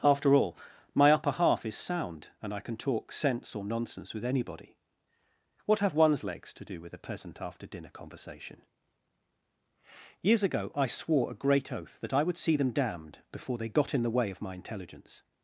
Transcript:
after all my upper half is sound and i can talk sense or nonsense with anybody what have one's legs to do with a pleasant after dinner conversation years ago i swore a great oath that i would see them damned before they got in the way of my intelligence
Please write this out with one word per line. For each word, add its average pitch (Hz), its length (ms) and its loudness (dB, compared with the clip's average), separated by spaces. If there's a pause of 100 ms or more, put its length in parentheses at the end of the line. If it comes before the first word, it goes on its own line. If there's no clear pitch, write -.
after 139 300 6
all 107 240 4 (360)
my 143 180 8
upper 147 200 2
half 151 340 2
is 110 120 -4
sound 101 520 -4 (120)
and 104 120 -4
i 101 60 -4
can 117 160 -6
talk 113 360 -2
sense - 440 -2
or 101 80 -4
nonsense 113 500 -4
with 107 120 -6
anybody 120 500 -4 (880)
what 208 160 2
have 190 120 2
one's 151 300 4
legs 87 320 -8
to 98 100 -12
do 87 160 -8
with 85 120 -12
a 90 60 -14
pleasant - 420 -10
after 92 260 -10
dinner 85 240 -12
conversation - 720 -14 (1600)
years 208 220 4
ago 117 320 0
i 143 120 2
swore 135 440 0
a 113 60 -8
great 139 360 2
oath 87 300 -8
that 117 120 -4
i 139 100 2
would 170 140 -2
see 165 180 2
them 135 160 2
damned 90 480 -4 (120)
before - 260 -6
they 113 120 -4
got 147 240 2
in 120 100 2
the 117 60 2
way 117 200 2
of 92 120 -8
my 95 120 -6
intelligence 92 720 -12 (200)